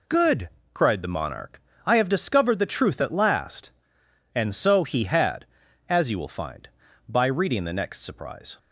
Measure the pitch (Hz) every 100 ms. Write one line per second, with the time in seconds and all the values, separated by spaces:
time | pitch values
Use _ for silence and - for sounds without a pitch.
0 | _ 330 339 139 87 _ _ - 143 104
1 | 87 85 76 57 - - _ _ - 233
2 | 185 185 - 277 240 202 202 - 240 -
3 | 139 175 208 113 - - - _ _ _
4 | _ _ _ 123 107 98 196 202 156 131
5 | 98 160 110 - - _ _ _ _ 175
6 | 135 98 73 - 76 - - _ _ _
7 | - 120 131 135 185 113 85 90 92 -
8 | - - 67 - - - _